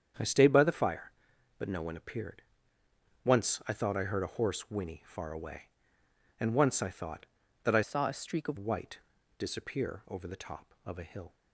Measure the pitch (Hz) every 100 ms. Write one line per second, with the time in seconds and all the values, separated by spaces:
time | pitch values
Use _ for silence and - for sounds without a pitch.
0 | _ - 107 - 139 139 151 - 104 82
1 | - _ _ _ _ _ 104 90 82 82
2 | - 120 90 - _ _ _ _ _ _
3 | _ _ 123 123 - - - 107 107 98
4 | 95 101 92 - 110 90 - 104 85 80
5 | - - 80 80 80 76 - _ _ _
6 | _ _ _ _ 113 117 139 - 95 -
7 | 82 76 - _ _ _ - 110 107 143
8 | 139 - - 165 147 147 104 104 - -
9 | _ _ _ _ 101 - - 139 120 85
10 | - 98 90 90 - 78 - _ 101 90
11 | 82 98 82 _ _